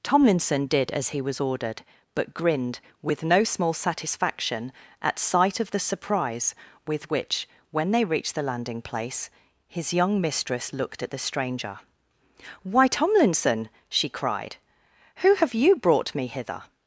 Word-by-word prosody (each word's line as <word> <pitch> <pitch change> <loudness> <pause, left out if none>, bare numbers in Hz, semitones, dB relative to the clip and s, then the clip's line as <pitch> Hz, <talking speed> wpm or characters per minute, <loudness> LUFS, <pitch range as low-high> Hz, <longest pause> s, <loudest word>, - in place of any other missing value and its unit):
Tomlinson 185 - +4
did 135 -2 +1
as 145 -2 -1
he 145 - -4
was 135 -1 -4
ordered, 130 -5 -3 0.3
but - - -3
grinned, 140 -8 -1 0.2
with 150 0 -2
no 175 +5 +5
small 180 -7 +1
satisfaction, 155 -7 -2 0.3
at - - -1
sight 185 +3 +3
of 230 - -3
the 200 - -1
surprise 180 - -1 0.3
with 155 -1 -4
which, - - -1 0.2
when 155 +4 0
they 235 0 +4
reached 160 -6 -2
the 155 - -2
landing 120 -3 -5
place, 115 +2 -5 0.4
his 170 -2 -4
young 185 +3 +3
mistress 130 -6 -2
looked 135 -1 -5
at - - -6
the 135 - -6
stranger. 125 -7 -4 0.8
'Why, 250 +8 +6
Tomlinson,' 255 - +3 0.2
she - - +3
cried, - - -4 0.6
'who 385 +2 +6
have 330 -10 +1
you 290 +13 +7
brought 200 - +2
me 130 -3 -3
hither?' 115 - -8
155 Hz, 150 wpm, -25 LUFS, 130-200 Hz, 0.8 s, you